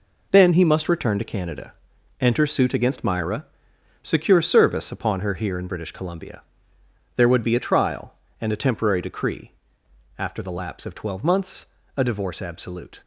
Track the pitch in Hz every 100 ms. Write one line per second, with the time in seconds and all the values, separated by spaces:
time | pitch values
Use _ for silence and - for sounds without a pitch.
0 | _ _ _ 196 180 170 170 156 - 170
1 | 120 101 95 101 87 71 - _ _ _
2 | _ _ 123 117 151 - 127 127 120 -
3 | 110 90 85 117 - _ _ _ _ _
4 | - 160 - 180 - 240 147 87 - -
5 | 113 95 101 95 107 90 92 90 80 -
6 | 92 85 - - _ _ _ _ _ _
7 | _ - 120 127 117 117 - 165 95 69
8 | - _ _ _ 110 107 135 117 107 95
9 | 90 - 95 - - _ _ _ _ _
10 | _ - 95 - 90 90 90 - 104 -
11 | 107 95 139 190 190 - - _ _ -
12 | 123 104 95 - 90 85 - 90 - -